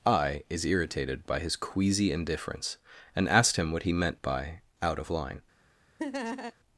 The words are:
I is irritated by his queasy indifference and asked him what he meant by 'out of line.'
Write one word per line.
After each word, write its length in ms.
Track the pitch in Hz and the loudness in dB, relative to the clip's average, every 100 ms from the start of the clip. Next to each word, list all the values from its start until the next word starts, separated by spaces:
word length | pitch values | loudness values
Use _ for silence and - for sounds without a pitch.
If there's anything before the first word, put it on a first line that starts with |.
I 380 | 123 98 71 73 - | 4 4 2 -2 -6
is 160 | 85 | -2
irritated 600 | 80 92 80 76 65 65 | 2 2 0 -2 -2 -4
by 140 | - 69 | -2 -2
his 160 | 82 | -2
queasy 560 | - - 95 98 98 101 | -4 -4 2 2 4 2
indifference 680 | 76 82 78 - - - - - - - | 2 -2 -4 -4 -8 -8 -10 -18 -20 -6
and 140 | - 95 | 0 6
asked 280 | 104 123 - | 6 6 2
him 140 | 82 | 0
what 120 | 80 | 0
he 100 | - | 0
meant 280 | 87 87 - | 2 0 -2
by 400 | - 65 71 82 _ _ | -4 -2 -4 -10 _ _
'out 180 | 85 80 | -2 -2
of 100 | 78 | -4
line.' 320 | 82 69 - _ _ _ _ _ _ 311 269 226 262 233 _ _ | -4 -4 -10 _ _ _ _ _ _ -8 -6 -6 -8 -12 _ _